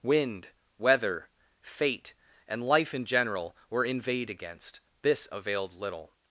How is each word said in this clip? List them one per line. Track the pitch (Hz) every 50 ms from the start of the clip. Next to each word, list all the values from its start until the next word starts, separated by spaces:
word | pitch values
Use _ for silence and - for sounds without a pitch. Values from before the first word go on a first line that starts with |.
| -
Wind, | 120 147 156 143 123 107 92 85 - _ _ _ _ _
weather, | _ 107 127 135 170 113 101 90 82 - _ _ _ _ _ _ _
fate, | _ - - - 151 143 123 123 - - - _ _ _ _ _ _
and | - 110 117 120
life | 123 147 156 160 - -
in | 131 123
general | - 127 123 123 113 101 92 85 85 - _ _ _
were | 110 123 123
inveighed | 120 131 127 107 127 123 123 120 107
against, | 101 - 90 85 85 82 - - - - _ _ _ _
this | - 143 143 - - -
availed | - 101 98 101 101 98 98 92 90
little. | 87 104 98 90 82 78 - _ _ _ _